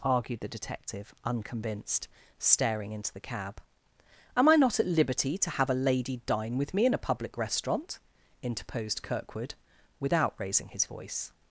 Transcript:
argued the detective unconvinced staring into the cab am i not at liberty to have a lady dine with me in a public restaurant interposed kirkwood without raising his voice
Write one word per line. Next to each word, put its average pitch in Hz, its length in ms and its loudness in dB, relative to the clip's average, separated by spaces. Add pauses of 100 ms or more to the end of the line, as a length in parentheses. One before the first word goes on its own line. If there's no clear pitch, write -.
argued 123 360 0
the - 80 -6
detective - 640 -8 (100)
unconvinced 110 840 -4 (300)
staring 110 540 2
into 107 220 -6
the - 60 -12
cab 101 420 -8 (720)
am 262 120 6
i 311 80 8
not 269 240 6
at - 80 2
liberty 151 500 2
to - 140 -2
have 131 180 0
a 135 40 2
lady 131 520 0
dine 113 320 0
with 143 160 0
me 202 120 4
in 254 80 4
a 147 40 2
public - 400 -4
restaurant 139 640 -2 (420)
interposed 113 600 -4
kirkwood - 520 -6 (440)
without 143 380 2
raising 98 320 -2
his - 160 -2
voice - 460 -8 (180)